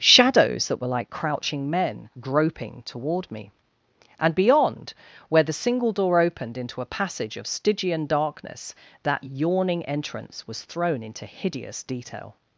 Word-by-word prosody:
Shadows 255 Hz, 0 st, +9 dB
that -, -, -3 dB
were 125 Hz, -, -3 dB
like 125 Hz, -1 st, -3 dB
crouching 145 Hz, -2 st, -3 dB
men, 175 Hz, -9 st, -2 dB
groping 145 Hz, -2 st, -1 dB
toward 160 Hz, +11 st, -4 dB
me. 105 Hz, -1 st, -12 dB, 0.7 s
And 160 Hz, +1 st, +2 dB
beyond, 250 Hz, -, +3 dB, 0.3 s
where 160 Hz, 0 st, +6 dB
the 155 Hz, +1 st, -4 dB
single 240 Hz, +7 st, 0 dB
door 185 Hz, -4 st, +3 dB
opened 130 Hz, -8 st, -1 dB
into 125 Hz, 0 st, -7 dB
a 125 Hz, -, -8 dB
passage 175 Hz, -, -4 dB
of -, -, -8 dB
Stygian 185 Hz, -7 st, 0 dB
darkness, 150 Hz, -1 st, -3 dB, 0.3 s
that -, -, -1 dB
yawning 170 Hz, +5 st, -1 dB
entrance 140 Hz, -5 st, -7 dB
was 115 Hz, 0 st, -9 dB
thrown 165 Hz, -8 st, -2 dB
into 110 Hz, 0 st, -12 dB
hideous 190 Hz, -3 st, -7 dB
detail. 125 Hz, -2 st, -10 dB
155 Hz, 145 wpm, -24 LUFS, 130-180 Hz, 0.7 s, Shadows